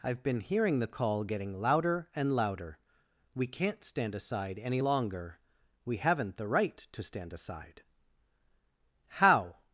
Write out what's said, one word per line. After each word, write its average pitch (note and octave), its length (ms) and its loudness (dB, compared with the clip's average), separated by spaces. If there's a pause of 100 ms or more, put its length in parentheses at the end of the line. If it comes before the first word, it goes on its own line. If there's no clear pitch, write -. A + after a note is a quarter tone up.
I've B2 200 -4
been B2 160 2
hearing F#3 400 2
the A#2 80 0
call G#2+ 360 0
getting G2 380 -4
louder E3 540 2
and C#3 200 2
louder; F#2+ 440 -2 (560)
we B2+ 100 0
can't F3+ 380 -4
stand A2 320 -4
aside G2 420 -4
any B2+ 240 -2
longer, G#2+ 600 -2 (440)
we A#2+ 140 -2
haven't C#3 400 0
the G#2+ 100 -4
right E3+ 300 2 (160)
to G#2 100 -8
stand F2 300 -8
aside. D#2+ 480 -12 (1300)
How A#2 480 6 (180)